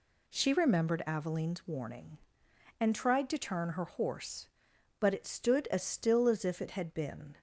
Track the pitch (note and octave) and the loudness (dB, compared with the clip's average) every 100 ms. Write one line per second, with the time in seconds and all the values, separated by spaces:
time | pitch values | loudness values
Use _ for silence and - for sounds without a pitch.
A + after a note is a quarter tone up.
0 | _ _ _ - C4+ D4 D#4+ F3 D#3+ E3 | _ _ _ -2 2 4 4 4 2 0
1 | - D#3 D#3 D#3+ D#3+ E3+ - C#3+ A2+ A#2+ | -2 -4 -2 -2 -2 -4 -6 -6 -6 -10
2 | D#3 D#3 - _ _ _ - _ A3 A3 | -14 -18 -20 _ _ _ -20 _ 0 2
3 | B3+ C4+ C4+ D#4 - F3+ E3+ D#3+ E3+ - | 4 2 2 -4 -2 -2 -2 -2 -6 -2
4 | F3 A#2+ - - - _ _ _ _ _ | -2 -2 -10 -12 -16 _ _ _ _ _
5 | G3+ G3 - - A#3+ C4+ C#4 - - - | 2 2 -8 -2 2 2 2 -4 -2 -2
6 | A3+ A#3 A#3+ A3 F3+ F3+ - - E3 E3 | 2 4 4 2 -2 -4 -6 -6 -6 -4
7 | D3 D#3 D3 - | -6 -6 -14 -16